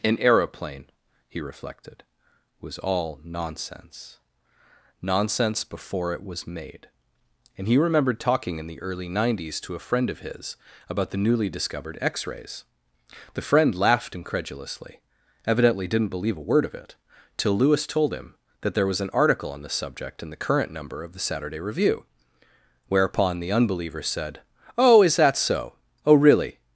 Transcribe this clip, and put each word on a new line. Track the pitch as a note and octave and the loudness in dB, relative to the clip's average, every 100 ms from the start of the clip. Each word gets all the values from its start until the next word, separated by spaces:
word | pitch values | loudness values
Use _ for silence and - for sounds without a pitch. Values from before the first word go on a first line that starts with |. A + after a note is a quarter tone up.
An | A2 A2+ | 0 2
aeroplane, | B2 A2 E2+ - D#2 C#2 - _ _ _ _ | 4 4 2 -6 -12 -12 -16 _ _ _ _
he | E2+ | -8
reflected, | C#2+ - C#2 - - - _ _ _ _ _ _ | -8 -10 -14 -14 -20 -20 _ _ _ _ _ _
was | D#2 - | -14 -8
all | F#2 F#2 E2 C#2 | -2 -2 -2 -8
nonsense | E2 E2+ D#2+ D#2 - - D#2+ - - - _ _ _ _ _ _ _ _ | -10 -6 -6 -8 -12 -14 -20 -20 -20 -20 _ _ _ _ _ _ _ _
nonsense | F#2 F#2+ G#2+ - A2+ G#2+ | 0 0 0 0 -2 -2
before | - E2 - F#2+ F2 | -8 -12 -6 -4 -4
it | E2 | -6
was | G2 F2 | -8 -10
made; | - E2+ D2+ - - _ _ _ _ _ _ - | -10 -10 -12 -16 -20 _ _ _ _ _ _ -8
and | G2 | 2
he | |
remembered | B2+ E3 D#3+ C3 A2+ | 4 4 2 2 0
talking | - B2+ - D#2+ | 0 0 -2 -8
in | D#2+ | -8
the | D#2 | -10
early | F#2+ F2+ F2 | -8 -8 -4
nineties | F#2+ A#2+ G#2 D#2+ - | 0 0 -2 -6 -10
to | - | -10
a | E2+ | -12
friend | - B2 A#2+ | -2 -2 -2
of | E2 | -4
his | D#2+ - - - - - - | -10 -10 -14 -16 -20 -20 -6
about | F#2 F#2+ | -2 -2
the | G2 | 0
newly | G#2+ A#2+ G2+ | 2 2 0
discovered | F2+ - D2 D#2 D#2+ | -2 -6 -8 -10 -6
X | - - | -6 -6
Rays. | - A#1+ - - _ _ _ _ _ - - | -8 -10 -14 -18 _ _ _ _ _ -20 -10
The | - | -10
friend | - D3+ D3+ | 4 6 6
laughed | F2+ G2+ A#2 - | 4 4 4 0
incredulously, | F2 D#2+ F#2+ D#2+ C#2 - - - - _ _ _ _ | -12 -6 -6 -6 -12 -12 -14 -16 -20 _ _ _ _
evidently | - A2+ A#2+ F#2+ F#2 | 0 4 4 4 0
didn't | A2+ G#2+ | 0 0
believe | F#2 G#2 D#2+ | -2 -2 -4
a | D2+ | 0
word | D3 | 2
of | - | 0
it, | - - - _ - _ - | -8 -16 -20 _ -20 _ -4
till | G#2+ G2+ | 0 2
Lewis | C#3 D3 - | 4 2 0
told | D#3 D3+ | -2 0
him | C2 B1 _ _ _ | -2 -10 _ _ _
that | G#2 | -4
there | - G2 | 0 0
was | F#2+ | 0
an | G2 | -2
article | B2 D3+ - D2+ | 0 0 -2 -12
on | C#2+ | -10
the | C#2+ | -8
subject | - D2 C2 C2+ - | -8 -8 -10 -12 -12
in | D#2+ | -14
the | |
current | D2+ - C#3+ G#2+ | -10 -2 -2 -2
number | D#2 C#2+ D2 | -8 -10 -10
of | E2+ | -12
the | F2+ | -10
Saturday | - D2+ D2 D#2 | -8 -6 -8 -8
Review; | F#2+ C3+ G3 - - _ _ _ _ _ _ _ _ | -8 -2 0 -2 -8 _ _ _ _ _ _ _ _
whereupon | F#2+ F#2+ - F#2+ F2 | 0 2 2 0 0
the | F2 | -2
unbeliever | G#2+ A#2 F2+ E2 D#2 | 0 2 0 -6 -8
said, | - - D2+ D2+ _ _ - - | -6 -6 -8 -10 _ _ -10 2
"Oh, | B3+ A3+ | 8 8
is | F3+ D3+ | 8 6
that | C#3+ - | 4 2
so? | - D#2+ A#1+ _ _ _ - | -2 -2 -4 _ _ _ 6
Oh, | |
really. | D3+ D3 A2 C2+ - _ | 8 10 8 2 -8 _